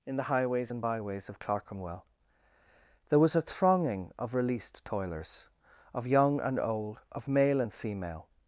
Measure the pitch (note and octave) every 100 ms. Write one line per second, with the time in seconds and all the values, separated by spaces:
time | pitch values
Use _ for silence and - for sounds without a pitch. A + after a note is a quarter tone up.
0 | - C3+ C3 C3 B2+ B2 A#2 A#2+ A2+ A2+
1 | G#2 G2 - G2+ - G#2 - G2+ F2+ F2
2 | _ _ _ _ _ _ _ _ _ _
3 | _ D3+ D#3+ E3 - - F#3 F#3 D#3 G2
4 | F2+ - A#2 B2+ B2 A#2+ - - - G#2
5 | F#2+ D#2+ E2 - - _ _ - - -
6 | B2 C#3 C#3 C#3+ C3 C3 - A2 G#2+ G#2+
7 | _ C#3 C3 C#3 C#3 C#3 A2+ - A2+ G2+
8 | F2 D#2+ - _